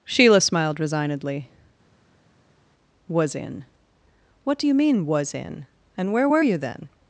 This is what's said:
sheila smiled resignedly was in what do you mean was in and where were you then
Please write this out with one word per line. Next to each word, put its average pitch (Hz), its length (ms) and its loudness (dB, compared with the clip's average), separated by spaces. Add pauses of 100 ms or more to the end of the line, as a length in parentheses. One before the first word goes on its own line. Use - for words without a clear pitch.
sheila 220 380 6
smiled 156 380 -2
resignedly 147 680 -4 (1600)
was 160 260 0
in - 300 -10 (800)
what 277 120 -2
do 294 100 -4
you 285 80 2
mean 269 320 2
was 147 300 -2
in 135 300 -10 (320)
and 185 160 -4
where 254 160 2
were 311 180 4
you 214 140 2
then 139 320 -8 (200)